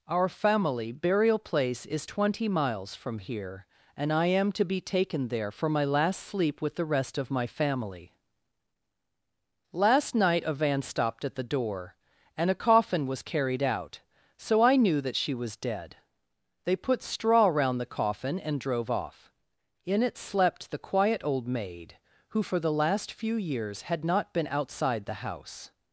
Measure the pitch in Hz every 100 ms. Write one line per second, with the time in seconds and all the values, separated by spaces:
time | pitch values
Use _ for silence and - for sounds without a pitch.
0 | - 175 185 - 208 214 170 123 113 127
1 | 175 202 220 220 - 156 127 123 - 117
2 | - - 208 202 220 175 135 107 98 -
3 | 131 113 92 113 92 95 - _ _ -
4 | 147 156 175 190 202 196 175 185 - 185
5 | 185 151 123 117 104 - 156 151 143 143
6 | 165 190 - 202 160 - 151 - 160 143
7 | 131 - 131 131 120 - 147 135 107 90
8 | 90 _ _ _ _ _ _ _ _ _
9 | _ _ _ _ _ _ _ 165 202 269
10 | - 233 185 170 - 143 151 139 - -
11 | 117 - 135 - 120 139 117 95 90 _
12 | _ _ _ - 180 185 - 226 220 165
13 | 131 131 - 156 131 127 135 104 78 -
14 | _ _ _ _ - 220 240 269 214 147
15 | 131 - - 123 117 - 127 101 82 -
16 | _ _ _ _ _ _ - 185 - 247
17 | - - 226 226 202 147 131 123 120 -
18 | 107 107 131 170 - 147 131 120 117 113
19 | 78 - - _ _ _ _ _ - 202
20 | 240 - - 196 185 - - 143 - 190
21 | 202 226 147 135 120 127 98 87 85 -
22 | _ _ _ 220 - 180 160 151 151 202
23 | - - 220 226 180 123 107 101 - 170
24 | 160 190 - 175 151 143 139 - 143 117
25 | 104 98 117 82 - - - _ _